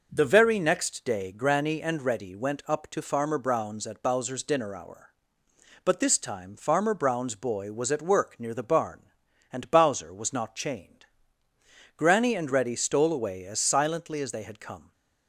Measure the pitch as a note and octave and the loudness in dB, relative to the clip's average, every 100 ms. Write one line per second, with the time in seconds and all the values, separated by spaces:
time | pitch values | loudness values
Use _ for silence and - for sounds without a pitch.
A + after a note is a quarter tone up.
0 | _ C#3 C#3+ G3 A3+ G#3+ D#3 F3+ - - | _ -2 6 6 6 4 0 0 -2 -6
1 | - G#2+ F#2+ G#2 C3+ C#3+ D3+ D#3 D#3+ D#3+ | -4 -2 -4 -2 2 2 0 -2 -4 -2
2 | B2+ A2 F#2+ F#2+ C3 C#3+ - D3+ - - | -2 -2 -6 -6 -4 -4 -4 -4 -4 -10
3 | - C#3+ D3 D3+ B2+ A#2+ G#2+ G#2+ A2 G#2 | -2 -2 0 -2 0 0 -2 -8 -10 -4
4 | C3 B2+ B2 C3 - C#3+ G#2 F#2+ E2+ - | -2 0 -2 -8 -2 -2 -2 -10 -14 -20
5 | - _ _ _ _ _ _ - - F#3 | -20 _ _ _ _ _ _ -2 0 2
6 | C4+ - - G2 F2+ G#2 - E3 G#3+ G3+ | 2 0 -2 -10 -10 -6 2 2 2 2
7 | C#3 B2 B2+ G#2 B2+ G#2 G2+ G#2+ B2 D3 | 2 2 -4 -4 -2 -2 -4 -4 -2 -2
8 | E3 G3 - - A#2 A2+ A2 D#3+ G2+ D#2 | 2 2 2 -8 -8 -6 2 2 2 -10
9 | _ _ _ _ _ C3 - E3 D#3+ A#2 | _ _ _ _ _ -10 4 6 6 2
10 | D#2+ F#2+ A2+ C3 A2 - D3+ A2+ D#2 _ | -10 -8 -6 -4 -6 -6 -8 -8 -14 _
11 | _ _ _ _ _ _ _ - - _ | _ _ _ _ _ _ _ -20 -20 _
12 | D#3+ G3+ A#3+ G#3 D3+ C3+ A#2+ A#2 - C#3+ | 4 6 4 0 0 0 0 -2 0 2
13 | D#3+ D3+ G#2+ F#2 F#2 A2 - C#3 D3+ E3 | 2 2 -4 -6 -8 -2 2 2 2 -4
14 | D#3+ D3+ C3 A2+ G#2 G#2 - F#2 E2 _ | -6 -6 -6 -8 -10 -14 -14 -14 -16 _
15 | _ _ | _ _